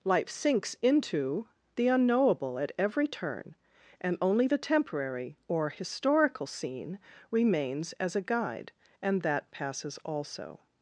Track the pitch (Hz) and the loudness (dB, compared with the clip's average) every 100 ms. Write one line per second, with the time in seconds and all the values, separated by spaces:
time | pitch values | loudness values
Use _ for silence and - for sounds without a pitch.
0 | 190 180 - - 294 240 - - 247 294 | 4 2 2 -2 2 2 0 0 4 4
1 | - 156 135 160 233 _ _ - 247 254 | 2 -2 0 -2 -6 _ _ 0 2 4
2 | 247 240 269 180 135 123 143 - 202 285 | 4 4 4 2 -2 -4 -4 0 0 0
3 | 294 - 165 110 - - _ _ - - | -2 -2 -6 -6 -10 -20 _ _ -20 -6
4 | 180 180 190 214 254 285 - 311 302 147 | -4 0 2 2 2 0 2 0 2 -4
5 | 135 127 127 - - 170 151 - 185 - | -4 -4 -8 -12 -4 -2 -2 -4 -10 -2
6 | 269 302 302 - 139 - 139 127 104 190 | 2 4 4 0 -8 -6 -8 -6 -8 -10
7 | - - - 226 233 165 135 139 165 - | -14 -20 -2 2 4 4 0 -4 -6 -4
8 | 180 208 185 233 175 113 - _ _ _ | -2 -2 -2 -2 -2 -6 -12 _ _ _
9 | 196 196 165 143 _ - 139 135 151 - | -2 0 0 -2 _ -8 -6 -6 -10 -10
10 | - 151 147 - 76 76 _ _ | -6 -6 -6 -10 -12 -14 _ _